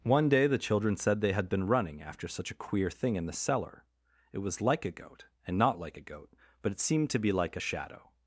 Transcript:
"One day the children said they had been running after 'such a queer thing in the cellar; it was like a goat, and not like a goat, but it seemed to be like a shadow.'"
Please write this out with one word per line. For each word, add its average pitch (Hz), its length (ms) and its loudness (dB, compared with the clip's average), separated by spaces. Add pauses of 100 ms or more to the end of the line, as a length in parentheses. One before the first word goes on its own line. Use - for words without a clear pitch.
"One 139 260 4
day 139 180 6
the 139 100 2
children 104 400 2
said 104 240 2
they 101 120 2
had 98 140 0
been 95 200 0
running 92 340 0
after 76 260 -10
'such - 220 -8
a - 60 -10
queer 95 340 -2
thing 120 260 -2
in 85 120 -2
the 85 60 -6
cellar; - 520 -4 (460)
it - 80 -6
was 98 200 -4
like 127 240 0
a 95 80 -4
goat, - 360 -18 (180)
and 90 120 -2
not 113 200 4
like 82 200 -10
a - 60 -16
goat, 76 300 -16 (300)
but 101 100 0
it 101 80 -8
seemed 156 300 2
to 123 100 0
be 104 120 2
like 90 260 0
a - 40 -8
shadow.'" - 520 -8 (160)